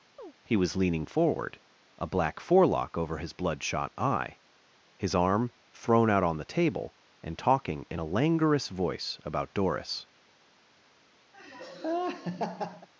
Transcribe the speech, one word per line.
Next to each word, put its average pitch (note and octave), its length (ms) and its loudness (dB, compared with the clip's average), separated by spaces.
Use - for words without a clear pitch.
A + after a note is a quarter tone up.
He A#2 120 0
was F#2 200 2
leaning E2+ 300 0
forward, B2 520 -2
a F2 100 -4
black E2 320 -2
forelock A2+ 600 4
over D#2+ 200 -2
his D#2+ 140 -8
bloodshot D2+ 640 -4
eye, G2 420 -2
his G2 160 0
arm G2 380 4
thrown A2+ 380 6
out G2 140 6
on E2 120 2
the D2+ 80 -6
table, D3+ 480 -2
and D#2+ 160 -8
talking G2 500 0
in E2+ 120 -6
a E2 60 -2
languorous D3 640 2
voice F2 540 -4
about D2+ 300 -6
Doris. F2 540 -2